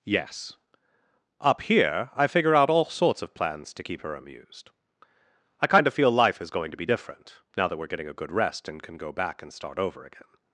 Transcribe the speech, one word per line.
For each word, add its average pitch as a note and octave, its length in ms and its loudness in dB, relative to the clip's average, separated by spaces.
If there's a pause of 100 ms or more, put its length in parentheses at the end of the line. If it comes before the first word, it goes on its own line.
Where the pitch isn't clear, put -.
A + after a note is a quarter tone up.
"Yes. - 540 -4 (800)
Up C#3+ 220 2
here, G#2 540 2
I C#3+ 100 4
figure D#3 300 2
out C#3+ 160 6
all D#3+ 140 4
sorts - 360 0
of - 140 -10
plans D#2 380 -4
to - 100 -12
keep E2 200 -10
her D2+ 140 -8
amused. C2+ 540 -20 (920)
I D3 80 0
kind D#3+ 180 6
of C3+ 80 2
feel C#3 160 4
life A#2 300 4
is E2+ 100 -8
going D#2+ 220 -4
to - 60 -12
be E2+ 80 -6
different, - 560 -4 (180)
now F#2 120 2
that E2 80 -4
we're D#2+ 100 -8
getting D#2+ 220 -8
a C#2+ 60 -12
good D#2 180 -8
rest F#2+ 360 -2
and D#2 140 -12
can E2+ 140 -16
go D#2 160 -10
back F2 280 -6
and C#2+ 120 -18
start C#2+ 260 -10
over F2 260 -4
again." - 300 -20 (180)